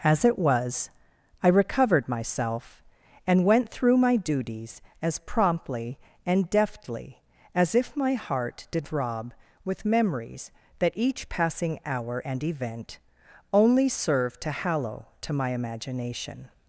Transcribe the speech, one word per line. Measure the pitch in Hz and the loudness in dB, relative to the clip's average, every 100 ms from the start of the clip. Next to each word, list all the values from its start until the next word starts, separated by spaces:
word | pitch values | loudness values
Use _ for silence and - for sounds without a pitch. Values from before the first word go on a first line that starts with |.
As | 156 156 | 4 4
it | 240 233 | 2 2
was, | 160 120 123 - - _ _ _ _ _ | 2 2 0 -6 -10 _ _ _ _ _
I | 180 | 4
recovered | 185 196 - 254 165 123 | 4 2 2 4 4 2
myself | 120 113 - 117 117 - - - _ _ _ - | -6 -6 -4 -4 -4 -8 -20 -20 _ _ _ 2
and | 185 | 4
went | 185 226 240 | 6 4 2
through | - 247 254 | 0 4 4
my | 247 | 4
duties | 240 175 143 117 110 113 - - _ | 2 0 -2 -2 -8 -12 -16 -20 _
as | 165 - | -4 -4
promptly | - - 190 170 - 123 117 131 - _ | -4 2 2 0 -4 -6 -6 -10 -18 _
and | - 185 180 | 0 0 4
deftly | 208 208 - - 117 127 - _ _ _ | 2 2 -4 -10 -10 -10 -20 _ _ _
as | 175 180 | 0 2
if | 233 254 | 2 0
my | 294 262 | -2 -2
heart | 254 - 135 120 - - | -2 -2 -4 -4 -8 -6
did | 165 | -6
throb | 147 151 123 113 120 - _ _ | -4 -4 -2 -4 -8 -14 _ _
with | 190 185 | -6 -4
memories | 208 233 214 135 117 131 - _ _ _ | 0 2 2 -2 -8 -14 -18 _ _ _
that | 170 | -2
each | - 262 - - | 2 -2 -2 -8
passing | - 165 - 170 156 | -2 -2 0 -4 -4
hour | - 127 117 123 | -6 -6 -4 -6
and | 143 131 | -4 -4
event | 156 147 123 117 - - _ _ _ - _ | -4 -4 -6 -8 -14 -18 _ _ _ -20 _
only | 202 226 254 269 | 4 6 4 2
served | - - 139 123 - | -2 0 0 0 -4
to | - | -8
hallow | 143 185 156 117 117 - _ | -4 -2 -2 -4 -8 -16 _
to | - | -4
my | 143 127 | -2 -2
imagination. | 123 117 113 131 127 120 120 - 110 127 _ | -2 -4 -6 -6 -6 -6 -8 -10 -12 -16 _